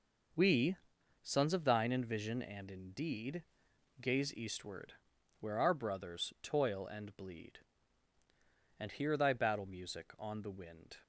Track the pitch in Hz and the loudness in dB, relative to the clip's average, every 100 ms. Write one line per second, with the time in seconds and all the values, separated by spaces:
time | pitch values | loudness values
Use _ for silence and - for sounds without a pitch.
0 | _ _ _ - 196 139 143 190 _ _ | _ _ _ 4 6 6 4 0 _ _
1 | _ _ - 139 147 180 143 117 117 127 | _ _ -2 2 2 2 4 4 4 0
2 | 117 110 107 123 - 101 95 95 95 - | 0 -2 0 -2 -4 -8 -10 -10 -10 -6
3 | 165 107 117 170 - _ _ _ _ - | -4 -2 -4 -8 -12 _ _ _ _ -4
4 | 123 131 143 - 113 - 104 95 - - | 2 2 2 -4 -6 -6 -8 -10 -12 -18
5 | _ _ _ _ 107 107 156 160 113 95 | _ _ _ _ -4 4 4 4 0 -2
6 | 92 87 - - - 147 131 98 98 104 | -4 -8 -8 -8 -2 2 2 0 -6 -8
7 | 104 - 95 82 - - _ _ _ _ | -10 -10 -10 -10 -14 -20 _ _ _ _
8 | _ _ _ _ _ _ _ _ 107 - | _ _ _ _ _ _ _ _ -10 -4
9 | 143 147 143 120 113 104 98 92 87 87 | 0 4 4 4 2 2 -4 -8 -8 -10
10 | - - 107 107 101 95 85 82 85 - | -12 -10 -6 -6 -6 -8 -12 -14 -18 -20